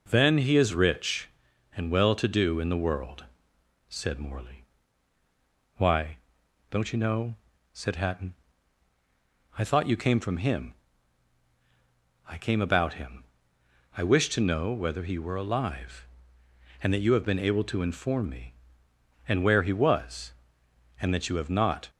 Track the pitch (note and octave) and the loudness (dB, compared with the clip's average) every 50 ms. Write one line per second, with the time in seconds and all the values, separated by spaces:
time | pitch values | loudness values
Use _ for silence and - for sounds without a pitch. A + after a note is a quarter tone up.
0 | _ - - A#2 C3+ D3 D#3 D3+ C3 C3 D3 C#3+ C#3 G#2+ F2+ E2 F#2 F2 - - | _ 2 2 4 4 6 4 2 2 4 4 4 4 4 4 4 4 4 4 0
1 | - - - - - - _ _ _ _ _ _ _ _ _ - E2+ E2 E2+ F#2 | -4 -6 -6 -6 -10 -14 _ _ _ _ _ _ _ _ _ -8 -4 0 2 4
2 | G2+ G#2+ G#2+ - - G#2+ F#2+ G#2 G2 E2+ E2 E2 E2 E2+ F2+ E2+ E2+ E2 D#2 C#2 | 4 4 4 2 -2 0 2 2 2 2 2 0 0 0 0 0 0 0 0 -2
3 | B1+ - - - - - _ _ _ _ _ _ _ _ _ _ _ _ - - | -4 -10 -14 -18 -20 -20 _ _ _ _ _ _ _ _ _ _ _ _ -14 -6
4 | - F2+ D2 C#2 D2 C#2 C2 C2 B1+ B1+ B1+ B1+ - _ _ _ _ _ _ _ | -4 -4 -4 -4 -8 -10 -10 -12 -14 -14 -18 -20 -20 _ _ _ _ _ _ _
5 | _ _ _ _ _ _ _ _ _ _ _ _ _ _ _ - G2 F2+ E2 D#2 | _ _ _ _ _ _ _ _ _ _ _ _ _ _ _ 2 4 4 4 2
6 | D#2 D#2 D#2 - _ _ _ _ _ _ _ _ _ _ - G#2 A2 - - A2+ | 0 -4 -12 -18 _ _ _ _ _ _ _ _ _ _ -4 -4 -2 -2 -2 -2
7 | A2 A2 A2 A2+ A#2 A#2+ A2 _ _ _ _ _ _ _ _ - - G#2 F2 E2+ | -2 -2 -2 -2 -4 -6 -10 _ _ _ _ _ _ _ _ -6 -6 -4 -2 -2
8 | G2 F#2 F#2 - F#2 F#2 F2+ _ _ _ _ _ _ _ _ _ _ _ _ _ | -2 -4 -4 -6 -10 -12 -12 _ _ _ _ _ _ _ _ _ _ _ _ _
9 | _ _ _ _ _ _ _ _ _ _ _ - A2 - C3+ D3 D#3 D3 A#2 - | _ _ _ _ _ _ _ _ _ _ _ -6 -2 2 2 2 4 2 -2 2
10 | - B2+ B2 A2+ - G#2 F2+ E2+ G2+ C#3 A#2 C#2+ B1 A#1+ - _ _ _ _ _ | 2 2 2 2 0 -2 -4 -2 0 -2 -2 -2 -6 -10 -16 _ _ _ _ _
11 | _ _ _ _ _ _ _ _ _ _ _ _ _ _ _ _ _ _ _ _ | _ _ _ _ _ _ _ _ _ _ _ _ _ _ _ _ _ _ _ _
12 | _ _ _ _ _ - D#2+ D#2+ - A2+ A2+ G#2+ G2+ F2 F#2+ F2+ E2+ D#2 - - | _ _ _ _ _ -14 -14 -8 -2 0 0 0 2 4 4 2 2 2 -4 -8
13 | D2 B1+ B1+ C2 - _ _ _ _ _ _ _ _ _ _ _ _ _ _ - | -12 -14 -14 -20 -20 _ _ _ _ _ _ _ _ _ _ _ _ _ _ -4
14 | F2 F2+ B2+ D#3 D3 - - B2+ A2 F2+ E2 D#2 E2 G#2 B2 A#2 F2 E2 D#2 F#2 | 2 4 4 4 4 0 0 0 2 2 2 0 -2 -4 -4 -2 -2 -2 -2 -4
15 | F2 E2+ F#2 E2+ D#2+ F2 F#2 F#2+ G2 G2+ A2+ C3 C3 F#2+ C#2 B1 A#1+ - - - | -6 -6 -6 -6 -4 -6 -6 -6 -4 -2 -2 -2 -2 -4 -6 -8 -12 -16 -18 -20
16 | - - - - - _ _ _ _ _ _ _ - - - - - G2 G2 G2+ | -20 -20 -20 -20 -20 _ _ _ _ _ _ _ -20 -20 -16 -4 -2 -2 0 2
17 | G2+ A2 B2+ A2+ F2+ G#2 G2 F#2 G2 G2+ G#2 G#2 G#2 - - F#2+ F2 F2 E2 - | 2 2 2 2 2 0 -2 2 2 2 2 2 0 -2 -2 -2 -2 -2 -4 -4
18 | - C3 C3 C3 A2 D#2+ C2 B1 B1 A#1+ - - _ - - _ _ _ _ _ | -4 -4 -2 -2 -4 -4 -6 -10 -12 -16 -18 -20 _ -20 -20 _ _ _ _ _
19 | _ _ _ _ - - G#2+ F2+ F2+ G#2 G#2+ G#2 F2 G2+ F#2+ G2+ C3+ D#3+ A2+ D2+ | _ _ _ _ -4 -2 0 2 4 4 4 4 4 2 0 2 4 2 2 2
20 | - - - - - - - - _ _ _ _ _ _ _ _ _ _ _ - | -2 -10 -14 -14 -14 -16 -18 -20 _ _ _ _ _ _ _ _ _ _ _ -4
21 | - F#2 F#2 F2 - - F#2 E2+ D#2 D2 F2+ G2 A2 G2+ D2+ - - - _ | -2 0 0 0 -2 -2 -4 -4 -2 -2 0 0 2 0 0 -4 -10 -18 _